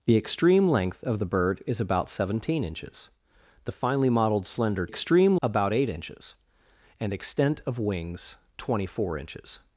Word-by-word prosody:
The 115 -2 +6
extreme 185 - +4
length 95 - 0
of 115 -5 -2
the 105 - -1
bird 95 0 0
is - - -2
about - - -1
seventeen 110 +10 -2
inches; 80 -6 -10 0.6
the - - -5
finely 135 +1 +1
modeled 110 -5 +2
slender 105 -6 -1
extreme 185 - +4
about 105 -4 +1
eight 135 +4 +2
inches, 85 -1 -10 0.6
and 110 -3 -4
extent 145 +9 -1
of 130 -4 -4
wings 90 -5 -5 0.2
twenty 100 - -2
four 85 - -4
inches. - - -12
110 Hz, 155 wpm, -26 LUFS, 95-135 Hz, 0.6 s, The